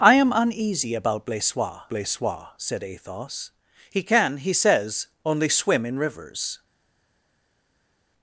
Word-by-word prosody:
"I - - +12
am 270 -2 +5
uneasy 215 - 0
about 110 -1 -2
Blaisois 110 -3 -1
Blaisois," - - -4
said - - -5
Athos; 95 -2 -10 0.4
"he 195 - -2
can, 220 - +4
he 145 +7 -3
says, 110 - +3 0.2
only 155 0 +1
swim 115 -5 +3
in 125 +2 -5
rivers." 150 +2 -4
155 Hz, 115 wpm, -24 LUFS, -, 0.4 s, I